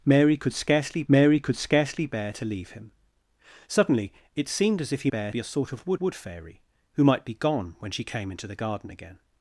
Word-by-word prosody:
Mary 145 +2 +7
could 130 -3 -3
scarcely 150 +4 +1
mary 145 +2 +7
could 130 -3 -2
scarcely 150 +3 +1
bear 105 -6 -5
to 110 - -8
leave 95 -4 -7
him. 110 -2 -18 0.8
Suddenly 115 - +2 0.2
it 145 - -2
seemed 205 -1 +2
as 145 -2 -5
if 140 0 -2
he 140 - +2
bear 105 -6 -1
be 120 - -4
a 115 - -5
sort 140 -1 -4
of 130 - -11
wood 185 -1 -1
wood 185 0 -1
fairy 85 -2 -15 0.3
who 145 - +3
might 135 -3 +5
be 115 - -9
gone 110 - -2
when 100 -3 -10
she 120 - -4
came 105 -6 -7
into 95 +3 -11
the 100 - -12
garden 110 -2 -6
again. - - -17
130 Hz, 225 wpm, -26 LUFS, 105-150 Hz, 0.8 s, Mary